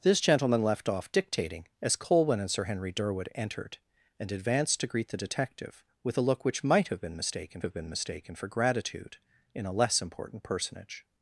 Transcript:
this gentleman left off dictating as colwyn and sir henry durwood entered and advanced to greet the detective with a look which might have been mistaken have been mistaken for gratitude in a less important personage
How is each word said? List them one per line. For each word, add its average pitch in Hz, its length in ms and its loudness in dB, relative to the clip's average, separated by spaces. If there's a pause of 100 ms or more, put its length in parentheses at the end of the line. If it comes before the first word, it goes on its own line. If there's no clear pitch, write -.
this 190 200 6
gentleman 123 440 6
left 107 240 2
off 95 240 -2
dictating 82 560 -2 (140)
as - 160 0
colwyn 156 420 4
and 98 100 -4
sir - 140 -2
henry 95 280 -4
durwood 101 440 -2
entered - 420 -6 (400)
and 101 140 -4
advanced 120 480 0
to 127 80 -2
greet 113 220 -2
the 104 80 -4
detective - 680 -6 (200)
with 123 120 -2
a 135 60 4
look 127 240 2
which - 180 0
might 160 240 4
have 92 140 -4
been 82 160 -8
mistaken 82 420 -6
have 90 140 -4
been 80 160 -6
mistaken 85 440 -8
for 98 140 -8
gratitude 117 680 -2 (360)
in 107 140 -6
a 92 60 -4
less 110 280 2
important - 420 -10
personage - 600 -6 (160)